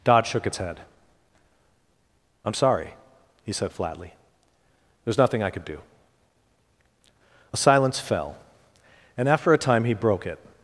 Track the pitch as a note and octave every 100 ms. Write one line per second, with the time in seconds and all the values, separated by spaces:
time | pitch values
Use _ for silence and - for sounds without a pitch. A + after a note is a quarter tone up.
0 | - A#2 A2+ A#2+ - - F2+ E2 - _
1 | _ _ _ _ _ _ _ _ _ _
2 | _ _ _ _ A2+ G#2+ C3 G2 - -
3 | _ _ _ _ - G2 F#2+ - F2 D#2
4 | F2 _ _ _ _ _ _ _ _ _
5 | - A2+ B2+ A#2 G2 F#2 - D2+ - _
6 | _ _ _ _ _ _ _ _ _ _
7 | _ _ _ _ _ - D3 C#3 C3 -
8 | - F#2+ D2 - - _ _ _ _ _
9 | _ - C3 D3+ F3 D3+ - A#2 A#2 G#2+
10 | A2+ F#2 F#2 D#2+ - _